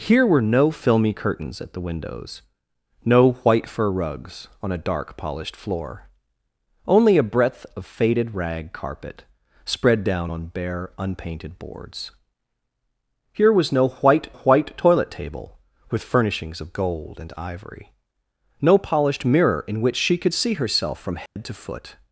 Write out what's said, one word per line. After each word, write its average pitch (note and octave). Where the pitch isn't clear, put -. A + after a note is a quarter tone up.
Here B3
were E3
no B2
filmy A2+
curtains -
at -
the F2
windows, D#2
no B2
white A2+
fur G#2+
rugs D#2
on G2
a F2
dark D#2
polished D2+
floor. D2+
Only G#3
a B2
breadth B2
of F#2+
faded A#2
rag E2
carpet, -
spread A#2
down F2
on E2
bare F2+
unpainted F2
boards. -
Here G#3+
was F3+
no C3
white C#3+
white C#3+
toilet F3
table C#2+
with A2
furnishings G2+
of F2
gold E2+
and D#2+
ivory; F2+
no F3
polished D3
mirror B2
in A2
which B2
she -
could F3
see A#3
herself A2
from F2+
head -
to -
foot. -